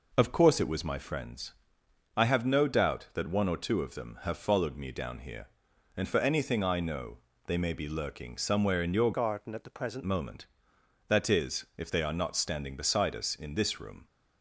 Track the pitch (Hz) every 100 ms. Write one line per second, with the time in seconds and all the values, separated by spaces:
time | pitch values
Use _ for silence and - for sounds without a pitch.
0 | _ - 117 - 127 - 90 78 85 71
1 | - 73 58 60 - _ _ _ _ _
2 | _ - 113 127 123 139 147 120 87 67
3 | - - 80 95 98 80 - 104 67 65
4 | 58 57 87 82 - 101 80 67 67 62
5 | 62 62 64 57 52 _ _ _ _ -
6 | 95 - 127 156 131 117 92 90 82 71
7 | 60 58 _ _ - 87 87 78 73 78
8 | 71 - 60 60 - 104 101 90 85 98
9 | 117 104 117 104 - 107 - - 123 117
10 | 95 95 64 - - _ _ _ _ _
11 | _ 107 - 95 67 - - - - 87
12 | 76 82 82 - - 76 69 67 - 107
13 | 90 58 - - 76 80 101 - 53 50
14 | - _ _ _